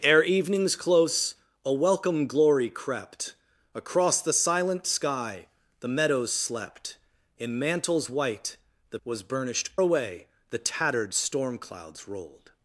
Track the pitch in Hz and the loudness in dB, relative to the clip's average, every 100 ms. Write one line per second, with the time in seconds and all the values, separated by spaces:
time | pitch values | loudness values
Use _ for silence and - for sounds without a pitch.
0 | 143 156 170 190 165 196 190 - 170 175 | 8 6 6 2 2 0 0 0 4 4
1 | 165 - - - _ _ 135 139 175 190 | 4 0 -4 -8 _ _ -4 0 2 2
2 | 185 160 131 131 151 139 120 - - 117 | 0 0 0 4 6 6 2 -4 -6 -6
3 | 95 - - - _ _ _ 113 - 175 | -8 -12 -12 -12 _ _ _ -14 -2 2
4 | 180 - 165 - 175 175 180 180 - - | 2 2 0 2 2 2 0 -2 -2 -2
5 | 151 131 117 95 - _ _ _ 123 135 | -2 -2 -6 -10 -16 _ _ _ -4 0
6 | 156 135 117 - - 117 98 - - - | 2 2 0 -4 -4 -6 -8 -12 -16 -16
7 | _ _ _ _ 120 120 143 170 - 165 | _ _ _ _ -6 -2 -2 -2 0 0
8 | 120 135 135 104 - - _ _ _ 113 | 0 -2 -2 -4 -10 -12 _ _ _ -12
9 | 123 113 95 131 127 113 - - 185 165 | -8 -8 -6 -4 -4 -6 -4 0 2 2
10 | 113 87 - _ _ 117 - - 160 123 | 0 -8 -16 _ _ -6 -6 -2 0 0
11 | 104 - - 143 131 120 - 92 80 78 | -2 -2 -2 -2 -2 -6 -12 -14 -16 -16
12 | - 98 80 69 - _ | -12 -12 -12 -18 -20 _